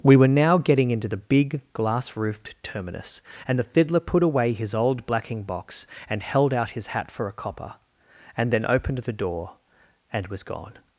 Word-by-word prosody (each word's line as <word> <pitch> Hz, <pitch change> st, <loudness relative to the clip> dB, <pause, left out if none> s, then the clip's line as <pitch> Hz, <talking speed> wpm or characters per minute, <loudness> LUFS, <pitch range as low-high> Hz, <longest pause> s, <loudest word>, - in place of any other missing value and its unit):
We 135 Hz, -1 st, +11 dB
were 130 Hz, 0 st, +9 dB
now 150 Hz, +6 st, +6 dB
getting 140 Hz, -6 st, +4 dB
into 115 Hz, -2 st, -1 dB
the 110 Hz, -1 st, -4 dB
big 140 Hz, +7 st, +2 dB
glass 115 Hz, +3 st, -2 dB
roofed 110 Hz, 0 st, -5 dB
terminus, 90 Hz, -4 st, -8 dB, 0.3 s
and 130 Hz, -, +1 dB
the 125 Hz, -, +1 dB
fiddler 165 Hz, +5 st, +3 dB
put 175 Hz, +2 st, +1 dB
away 135 Hz, -8 st, +3 dB
his 110 Hz, 0 st, -5 dB
old 120 Hz, +1 st, +1 dB
blacking 115 Hz, -1 st, -3 dB
box 90 Hz, -3 st, -6 dB, 0.2 s
and 105 Hz, -1 st, -3 dB
held 135 Hz, +7 st, +2 dB
out 115 Hz, -5 st, 0 dB
his 105 Hz, 0 st, -8 dB
hat -, -, -4 dB
for -, -, -5 dB
a -, -, -9 dB
copper, -, -, -10 dB, 0.6 s
and 120 Hz, +1 st, 0 dB
then 115 Hz, -1 st, +2 dB
opened 130 Hz, +1 st, +1 dB
the 120 Hz, 0 st, -5 dB
door 85 Hz, -5 st, -5 dB, 0.6 s
and -, -, -4 dB
was -, -, -9 dB
gone. -, -, -11 dB
120 Hz, 190 wpm, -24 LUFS, 110-135 Hz, 0.6 s, We